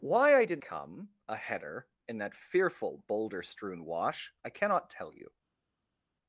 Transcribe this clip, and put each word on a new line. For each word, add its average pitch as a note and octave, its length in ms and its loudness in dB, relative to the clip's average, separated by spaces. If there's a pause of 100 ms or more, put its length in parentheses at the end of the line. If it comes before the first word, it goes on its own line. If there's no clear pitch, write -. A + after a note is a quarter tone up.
Why B3+ 340 6
I B3 100 8
did E3+ 180 -2
come F2 480 -10 (180)
a A2 80 -4
header F#2 540 -6 (180)
in A2+ 120 -6
that G2+ 180 -6
fearful, E3 720 0
boulder G#2 340 -2
strewn F2+ 420 -10
wash E2+ 480 -2 (120)
I B2+ 40 -10
cannot G3+ 400 0
tell - 240 -12
you. - 220 -20 (960)